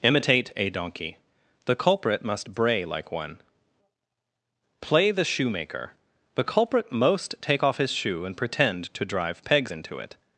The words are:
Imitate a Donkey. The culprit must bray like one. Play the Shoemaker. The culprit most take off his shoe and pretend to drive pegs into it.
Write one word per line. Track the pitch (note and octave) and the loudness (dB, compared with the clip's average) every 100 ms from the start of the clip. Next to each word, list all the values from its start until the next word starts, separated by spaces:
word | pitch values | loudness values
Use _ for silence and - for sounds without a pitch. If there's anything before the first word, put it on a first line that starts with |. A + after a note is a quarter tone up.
Imitate | A#2 C#3+ C#3 B2+ A#2 - | 4 4 4 2 2 -4
a | G2 | -4
Donkey. | F#2 F2 - D#2+ - _ _ _ _ | -2 -6 -8 -12 -12 _ _ _ _
The | - | -2
culprit | B2+ F3+ F#3+ A2+ G#2 | 2 4 4 0 -2
must | A2+ G#2 - | -2 -4 -6
bray | G2+ A#2 A2 | 0 2 2
like | F2 D#2+ - | -2 -6 -6
one. | E2 D2+ C#2 _ _ _ _ _ _ _ _ _ _ _ _ _ _ | -8 -8 -12 _ _ _ _ _ _ _ _ _ _ _ _ _ _
Play | - D3+ G3+ | 2 4 4
the | F#3+ | 0
Shoemaker. | E3 - B2+ F#2+ D#2 B1+ B1 _ _ _ _ | -2 0 -2 -2 -6 -8 -10 _ _ _ _
The | - | -4
culprit | - - A#3 B3 - | 2 2 4 0 0
most | A#2 C3 F#3+ - - | 2 2 2 -4 -8
take | - C#3+ | -2 2
off | C#3 C#3 | 2 0
his | C3+ | -2
shoe | - A2+ E2+ | -2 -2 -4
and | F#2 | -6
pretend | F#2+ A#2+ - C3 F2+ F2 | -4 -4 2 2 0 -8
to | - | -6
drive | G2 G2 E2+ E2+ | -4 -2 -2 -6
pegs | - D3 B2 | 0 0 0
into | E2 D#2+ C#2 | -8 -8 -10
it. | - - _ | -12 -16 _